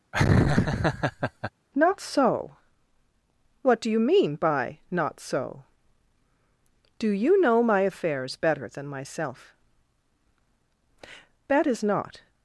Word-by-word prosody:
"Not 340 +7 +3
so." - - 0 1.0
"What 245 -5 +4
do 230 - -3
you 225 - +1
mean 240 - +3
by 155 -3 -1
'not 180 -2 -3
so?' - - -6 1.3
Do 225 - -2
you 250 - +3
know 235 -8 +5
my 210 -4 +3
affairs 145 -9 -2
better 150 -6 -1
than 140 0 -12
myself?" 135 0 -9 1.9
"That 295 +2 +3
is 225 -4 -2
not 205 -1 -2
210 Hz, 95 wpm, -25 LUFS, -, 1.9 s, know